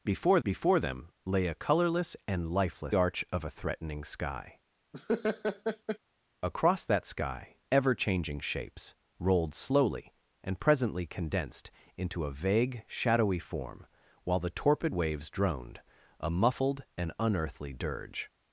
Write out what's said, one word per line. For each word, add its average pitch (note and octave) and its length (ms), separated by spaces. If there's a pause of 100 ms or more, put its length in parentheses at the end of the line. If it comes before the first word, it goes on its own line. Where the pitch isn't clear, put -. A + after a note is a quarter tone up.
Before E3+ 380
before D#3+ 360
them C#2 320 (160)
lay F#2+ 220
a E2 60
colorless E3+ 640 (100)
and F2+ 220
lifeless F#2 480
arch F2+ 380
of E2 100
a D2+ 80
threatening D2+ 540
sky. C2 560 (1800)
Across E3 440
that G2 200
sky - 460 (180)
ever C3 240
changing E2 460
shapes, - 540 (260)
rolled E2+ 340
slowly, A#2+ 600 (280)
and F#2+ 160
presently A2 480
condensed D#2+ 640 (280)
into F2 260
a D2 80
vague G#2 560
shadowy A2+ 500
form, B1+ 480 (380)
while F2+ 160
the E2+ 100
torpid D3 460
waves D#2 380
droned C#2 500 (400)
a D#2+ 80
muffled B2+ 540 (140)
and E2+ 220
unearthly D#2+ 540
dirge. A#1+ 560 (240)